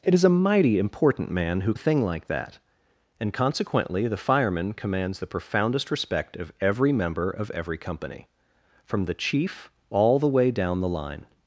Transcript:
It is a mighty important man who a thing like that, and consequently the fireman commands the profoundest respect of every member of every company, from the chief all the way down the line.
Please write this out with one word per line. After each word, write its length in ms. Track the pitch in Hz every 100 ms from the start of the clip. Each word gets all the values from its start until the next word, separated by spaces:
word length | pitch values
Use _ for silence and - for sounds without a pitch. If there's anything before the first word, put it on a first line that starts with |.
It 120 | -
is 80 | 180
a 60 | 185
mighty 500 | 175 190 208 147 101
important 500 | 101 - 151 - 87
man 320 | 90 85 90
who 140 | 95
a 40 | 107
thing 260 | 156 151
like 240 | 101 82 -
that, 300 | 71 - - _ _ _ _ _ _
and 140 | 107
consequently 720 | - 131 - 208 127 - 92 117
the 80 | 104
fireman 560 | - 135 117 87 95
commands 480 | 104 104 95 92 95
the 60 | 92
profoundest 640 | 92 - 107 107 135 -
respect 480 | 147 - 85 - -
of 160 | 80 _
every 320 | 98 107 139
member 380 | 131 87 82 90
of 200 | - 87
every 260 | 85 82 80
company, 520 | - 80 71 62 - _ _ _ _ _ _
from 180 | 107
the 100 | 87
chief 560 | 82 - 139 185 - - _ _
all 280 | 101 110 139
the 80 | 147
way 240 | 135 127
down 300 | 107 92 90
the 80 | 90
line. 380 | 85 71 73 - _